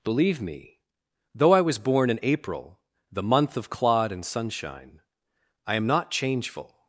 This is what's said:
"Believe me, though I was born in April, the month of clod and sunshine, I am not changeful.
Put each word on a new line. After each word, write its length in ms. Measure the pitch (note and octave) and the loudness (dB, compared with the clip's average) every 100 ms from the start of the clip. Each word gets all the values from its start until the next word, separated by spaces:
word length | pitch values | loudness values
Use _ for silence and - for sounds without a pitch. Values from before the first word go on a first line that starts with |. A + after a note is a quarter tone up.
"Believe 380 | - A#2+ F#3 A#2+ | -2 0 0 0
me, 400 | F#2 C#2+ - _ _ _ _ _ _ | -6 -10 -18 _ _ _ _ _ _
though 180 | A2+ D#3 | 2 6
I 80 | F#3+ | 6
was 160 | E3+ B2 | 4 0
born 320 | C3+ C3 B2+ | 2 2 2
in 100 | A2 | 0
April, 580 | B2 D3+ - D#2+ C#2+ _ _ _ _ | 0 -2 -4 -8 -10 _ _ _ _
the 120 | F#2+ | -6
month 340 | G2+ C3 D3 B2+ | 2 2 2 -4
of 120 | - | -10
clod 420 | - A#2+ A2+ A2 | -2 2 2 0
and 140 | F#2 E2+ | -4 -6
sunshine, 760 | A#2 A2+ - D2+ C2+ C2 D#2 _ _ _ _ _ _ - | -6 -6 -8 -12 -14 -20 -20 _ _ _ _ _ _ -4
I 100 | A2 | -2
am 100 | A2 | 0
not 260 | D#3 F3 | 0 -2
changeful. 640 | - C3+ C3 - - - _ | -4 -4 -4 -6 -12 -16 _